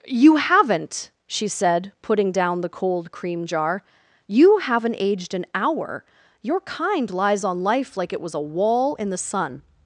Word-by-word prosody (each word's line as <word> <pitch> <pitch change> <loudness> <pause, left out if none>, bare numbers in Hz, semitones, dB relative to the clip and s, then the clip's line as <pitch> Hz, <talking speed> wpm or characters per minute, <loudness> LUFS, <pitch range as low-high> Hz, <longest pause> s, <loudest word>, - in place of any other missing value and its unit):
"You 285 +5 +7
haven't," 365 +8 +2 0.2
she 215 - -2
said, 180 -1 0
putting 210 -3 +1
down 175 -2 0
the 175 - -4
cold 180 -1 -4
cream 170 -2 -7
jar. 170 +3 -2 0.4
"You 330 - +7
haven't 235 -7 0
aged 195 -2 -2
an 180 -2 -4
hour. 315 - -2 0.4
Your 325 - -2
kind 350 - -3
lies 200 +2 0
on 180 -2 -2
life 240 +6 -1
like 180 -3 -4
it - - -6
was 170 -1 -9
a 150 - -4
wall 215 - 0
in 210 -2 -5
the 185 - -4
sun. 180 -8 -4
195 Hz, 170 wpm, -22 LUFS, 180-245 Hz, 0.4 s, You